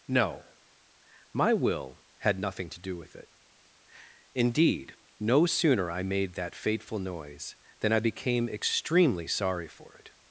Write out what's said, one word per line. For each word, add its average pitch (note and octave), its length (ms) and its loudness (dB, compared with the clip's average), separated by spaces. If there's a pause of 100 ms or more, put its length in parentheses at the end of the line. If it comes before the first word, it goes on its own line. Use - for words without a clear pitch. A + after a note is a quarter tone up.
No. G#2 360 2 (880)
My F3 200 4
will F2 460 0 (200)
had G2 200 2
nothing F#2+ 300 -4
to - 100 -14
do F#2 180 -6
with D#2+ 180 -14
it. - 160 -16 (1040)
Indeed, B2 600 2 (240)
no B2 260 4
sooner A2 460 2
I F2+ 120 -4
made F#2+ 320 -2
that F2+ 200 -6
fateful G#2+ 440 -4
noise D#2+ 560 -8 (240)
than G#2+ 120 2
I A2+ 80 4
became A#2+ 480 -2
extremely A2 800 0
sorry F2+ 400 -2
for - 280 -20
it. - 160 -20 (200)